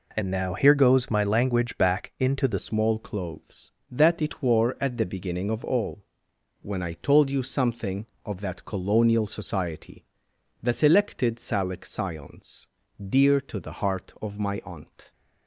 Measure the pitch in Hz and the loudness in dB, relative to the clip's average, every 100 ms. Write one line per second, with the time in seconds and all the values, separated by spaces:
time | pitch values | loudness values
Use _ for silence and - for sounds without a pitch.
0 | _ - 95 92 92 - 139 143 127 131 | _ -4 -2 -2 -2 4 4 6 6 4
1 | - 107 101 110 127 120 120 - 92 95 | 2 0 2 2 2 0 -2 0 2 2
2 | - _ 131 135 131 101 - 110 110 110 | -6 _ -2 0 0 -2 -2 0 0 -2
3 | - 104 87 80 _ - - _ _ 127 | -4 -4 -4 -8 _ -14 -14 _ _ 2
4 | 160 170 151 - 127 113 117 - 135 120 | 2 2 -4 -2 2 4 2 0 -4 -2
5 | 95 95 90 90 101 113 - 123 95 90 | -4 -2 -4 -2 -2 -4 -2 -2 -2 -8
6 | _ _ _ _ _ _ 101 95 87 82 | _ _ _ _ _ _ -6 -4 -4 -4
7 | - 147 139 135 127 - 123 - 104 98 | 4 4 4 -2 -2 0 0 0 -4 -4
8 | 110 _ - 95 98 90 - 98 92 113 | -8 _ -8 -4 -6 -6 -6 -4 2 4
9 | 117 113 107 - - 101 87 78 - - | 4 2 0 -6 -4 -2 -2 -6 -12 -18
10 | _ _ _ _ _ _ 120 117 147 175 | _ _ _ _ _ _ -2 2 4 4
11 | - - 120 113 - 107 92 90 - - | 2 -2 -2 0 -2 -2 -2 -4 -8 -4
12 | 95 80 71 98 - - - _ _ - | -4 -4 -10 -14 -8 -6 -8 _ _ -12
13 | 98 131 139 139 - 98 87 - 98 95 | 0 4 4 2 0 -8 -6 -2 -2 -2
14 | - - 104 101 101 101 - 82 - - | -6 -8 -8 -2 -2 -2 -6 -12 -14 -20
15 | - _ _ _ | -20 _ _ _